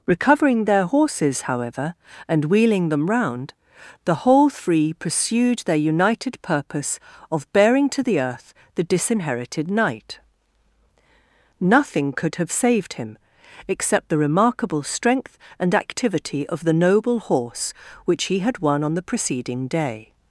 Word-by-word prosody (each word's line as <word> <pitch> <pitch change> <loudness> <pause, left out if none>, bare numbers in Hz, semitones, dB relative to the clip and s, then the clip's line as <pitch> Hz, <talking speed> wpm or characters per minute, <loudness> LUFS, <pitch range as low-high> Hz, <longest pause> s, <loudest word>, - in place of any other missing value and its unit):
Recovering 250 - +4
their 200 -2 +3
horses 175 - +1
however, 130 +5 -5 0.3
and 155 -2 +1
wheeling 205 -1 +3
them 155 +2 0
round, 150 - -2 0.5
the - - -1
whole 275 +3 +7
three 160 - 0
pursued 230 +9 +1
their 175 - -1
united 185 - 0
purpose 145 -2 -3 0.3
of 150 -3 -5
bearing 235 +8 +5
to 270 - -2
the 245 -6 +1
earth 125 -2 -6 0.2
the 185 - 0
Disinherited 160 - -2
Knight. 200 - -2 1.4
Nothing 180 - +3
could 160 +3 -3
have 170 -2 -4
saved 240 -7 +1
him, 110 -4 -11 0.5
except - - 0
the 160 - +1
remarkable 180 - +1
strength 240 - -1 0.2
and 180 +2 +1
activity 155 - -2
of 175 -1 -6
the 165 -1 +2
noble 210 +8 +3
horse 120 - -2 0.3
which 175 - +1
he 190 +1 -1
had 245 +7 -2
won 145 -1 0
on 150 +2 -1
the 180 - -4
preceding 130 - -4
day. 120 -8 -5
175 Hz, 135 wpm, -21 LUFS, 150-230 Hz, 1.4 s, whole